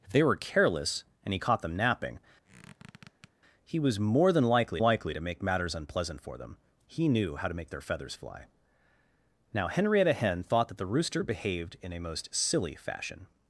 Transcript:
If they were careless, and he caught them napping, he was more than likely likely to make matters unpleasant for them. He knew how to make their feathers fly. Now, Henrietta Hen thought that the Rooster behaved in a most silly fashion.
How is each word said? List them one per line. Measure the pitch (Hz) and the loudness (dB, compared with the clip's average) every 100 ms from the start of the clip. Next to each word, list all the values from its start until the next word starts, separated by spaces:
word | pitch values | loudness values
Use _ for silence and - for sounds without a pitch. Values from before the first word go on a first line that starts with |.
If | - | 2
they | 135 | 2
were | 156 | 4
careless, | 98 - 196 170 80 71 - - _ | 2 0 4 4 2 -2 -6 -12 _
and | - | -4
he | 95 | -2
caught | - 113 | 0 0
them | 82 | 0
napping, | 87 120 117 62 58 _ _ _ 60 - - - - - _ - _ _ _ | 0 0 0 -6 -10 _ _ _ -20 -20 -20 -20 -20 -20 _ -20 _ _ _
he | _ 165 | _ 0
was | 143 104 | 2 2
more | 104 120 185 | 2 4 6
than | 170 | 4
likely | 117 120 113 82 | 4 4 2 2
likely | 113 113 82 | 2 2 -2
to | 76 | -4
make | 87 87 | -6 -4
matters | 98 92 87 | -2 0 -2
unpleasant | 82 73 92 87 73 | -6 -6 -4 -4 -8
for | - 62 | -12 -12
them. | 60 - _ _ | -14 -16 _ _
He | _ - 165 | _ 0 2
knew | 117 92 | 4 2
how | 71 90 | -2 -4
to | |
make | 85 78 | -6 -8
their | 76 | -10
feathers | - 82 67 | -6 -6 -6
fly. | - 60 - - _ _ _ _ _ _ _ _ _ _ | -12 -14 -16 -18 _ _ _ _ _ _ _ _ _ _
Now, | 107 87 | -2 0
Henrietta | - 208 208 180 | 0 2 4 4
Hen | - 104 87 | 4 2 0
thought | - 117 117 | 2 2 2
that | - | -4
the | 92 | -2
Rooster | 131 170 - | 0 0 -2
behaved | 196 98 104 87 85 - | -4 -2 -2 -4 -6 -10
in | 90 | -10
a | 87 | -8
most | 85 82 - | -6 -8 -6
silly | - - 165 85 - | -4 0 0 -2 -6
fashion. | - - - 85 92 _ | -8 -8 -10 -12 -18 _